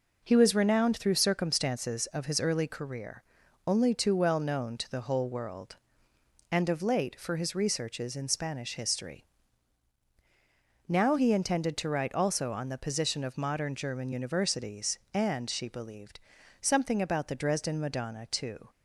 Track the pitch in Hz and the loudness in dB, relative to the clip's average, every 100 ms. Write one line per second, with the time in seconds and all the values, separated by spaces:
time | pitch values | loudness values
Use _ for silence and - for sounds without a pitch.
0 | _ _ - 233 226 202 202 220 233 226 | _ _ 4 8 8 8 4 4 4 2
1 | 202 185 202 196 170 - 139 123 - 117 | 2 4 2 2 0 0 0 -2 -4 -4
2 | - 147 139 143 160 160 156 - 143 123 | -4 -4 -2 0 2 0 -2 -6 -8 -8
3 | 104 - _ _ _ _ - 208 247 233 | -10 -14 _ _ _ _ 0 4 4 4
4 | 208 185 175 160 147 143 117 117 - 131 | 2 4 4 4 0 -2 -2 -6 -6 -6
5 | 120 131 127 123 113 95 95 - _ _ | 0 0 0 -4 -6 -8 -12 -18 _ _
6 | _ _ _ _ _ 175 175 160 196 247 | _ _ _ _ _ 0 2 0 0 0
7 | 131 - - 165 170 185 208 - 117 - | 0 -6 -6 -4 -2 0 0 0 -6 -6
8 | 120 135 135 - 160 139 120 - 117 - | -6 -6 -4 -2 -4 -6 -8 -6 -4 -4
9 | 90 71 _ _ _ _ _ _ _ _ | -6 -14 _ _ _ _ _ _ _ _
10 | _ _ _ _ _ _ _ _ - 175 | _ _ _ _ _ _ _ _ -2 2
11 | 233 294 247 202 180 175 165 151 160 147 | 4 4 4 4 2 0 0 -2 -2 -2
12 | 135 - 190 - 131 110 131 131 151 143 | -2 0 0 0 -2 -4 -6 -6 -4 -2
13 | 156 151 131 - 143 151 147 135 143 127 | -2 -2 -4 -4 -4 -2 -4 -4 -6 -4
14 | 131 127 127 170 196 - 107 104 - - | -4 -4 -2 0 0 -2 -6 -6 -6 -6
15 | _ 196 214 139 120 - 120 120 113 107 | _ -2 0 -2 -4 -6 -6 -8 -10 -12
16 | 104 - _ - - _ - 269 254 220 | -16 -20 _ -20 -20 _ 2 2 4 0
17 | 185 165 147 135 147 151 160 156 151 135 | 2 0 -2 -2 2 2 0 -2 -2 -4
18 | 117 110 117 - 123 104 - _ | -6 -8 -6 -6 -4 -10 -16 _